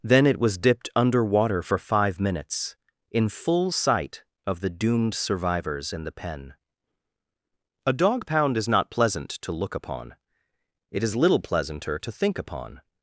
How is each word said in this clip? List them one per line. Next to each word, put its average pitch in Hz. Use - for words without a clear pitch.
Then 127
it 139
was 107
dipped 120
under 120
water 104
for 95
five 101
minutes, 95
in 110
full 175
sight 104
of 90
the 92
doomed 110
survivors 85
in 80
the 78
pen. 71
A 131
dog 196
pound 151
is 110
not 104
pleasant 101
to -
look 85
upon. 62
It 110
is 107
little 147
pleasanter 76
to -
think 196
upon. 62